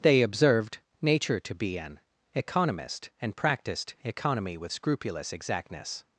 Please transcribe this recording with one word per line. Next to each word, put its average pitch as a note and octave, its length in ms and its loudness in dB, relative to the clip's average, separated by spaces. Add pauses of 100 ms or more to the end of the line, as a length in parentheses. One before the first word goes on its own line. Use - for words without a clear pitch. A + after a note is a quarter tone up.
They C#3 220 8
observed A2+ 560 4 (200)
Nature D3+ 400 2
to - 140 -10
be F#2 240 -4
an D#2 220 -10 (340)
economist, - 760 -2 (100)
and A2 140 -4
practiced - 580 -2 (100)
economy A2 540 -2
with E2+ 160 -8
scrupulous G2 640 -4
exactness. - 720 -6 (120)